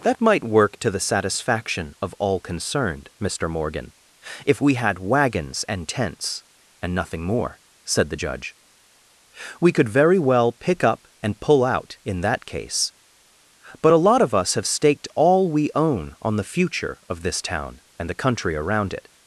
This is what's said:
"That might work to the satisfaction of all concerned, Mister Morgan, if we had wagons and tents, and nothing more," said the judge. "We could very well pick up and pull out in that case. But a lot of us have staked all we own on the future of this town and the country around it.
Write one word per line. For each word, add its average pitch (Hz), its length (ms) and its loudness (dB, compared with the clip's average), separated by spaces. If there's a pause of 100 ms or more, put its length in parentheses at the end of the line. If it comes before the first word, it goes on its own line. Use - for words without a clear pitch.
"That 240 200 0
might 214 220 4
work 107 360 4
to 117 100 -2
the 95 100 -2
satisfaction 98 1000 -2
of 92 160 -6
all 98 220 0
concerned, 85 800 -6
Mister 87 280 -4
Morgan, 78 460 -6 (540)
if 151 120 2
we 139 140 2
had 113 240 -2
wagons 98 680 -2
and 90 220 -6
tents, - 560 -8 (380)
and 90 140 -4
nothing 82 280 -6
more," 95 380 -4 (240)
said - 240 0
the 78 80 -6
judge. 65 400 -8 (1040)
"We 170 140 4
could 127 160 2
very 156 280 6
well 123 360 4
pick - 280 -2
up 117 240 2 (160)
and 104 180 -2
pull 135 260 4
out - 400 -4
in 92 160 -4
that 110 240 -2
case. - 480 -6 (880)
But 160 100 6
a 165 140 6
lot 233 180 6
of 131 140 2
us 92 180 0
have 107 120 -2
staked - 500 0
all 180 340 4
we 151 240 0
own 120 480 0
on 110 140 -2
the 98 140 -4
future - 580 -4
of 85 140 -8
this 87 200 -4
town 69 400 -8 (160)
and 87 100 -6
the - 160 -8
country 110 300 0
around 95 400 -2
it. - 140 -14 (180)